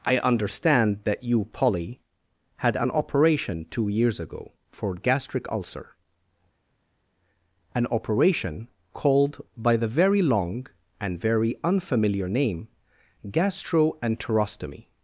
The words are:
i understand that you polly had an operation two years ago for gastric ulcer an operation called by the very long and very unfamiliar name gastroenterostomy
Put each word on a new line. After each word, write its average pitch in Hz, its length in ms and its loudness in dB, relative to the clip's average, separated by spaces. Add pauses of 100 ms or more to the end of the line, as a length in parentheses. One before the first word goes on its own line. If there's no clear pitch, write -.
i 127 140 2
understand 113 840 2
that - 200 -2
you 120 300 0
polly 101 460 -2 (580)
had 120 180 0
an 127 140 -2
operation 143 800 0
two 110 180 -2
years 110 320 0
ago - 340 -10 (180)
for 95 240 -4
gastric 127 560 -2
ulcer - 440 -8 (1800)
an 120 160 0
operation 113 800 0 (240)
called 143 460 2 (180)
by 117 220 2
the 113 100 0
very 190 340 2
long 113 440 0 (340)
and 92 180 -4
very 113 460 0
unfamiliar 107 640 0
name 104 420 -2 (580)
gastroenterostomy 113 1600 0 (160)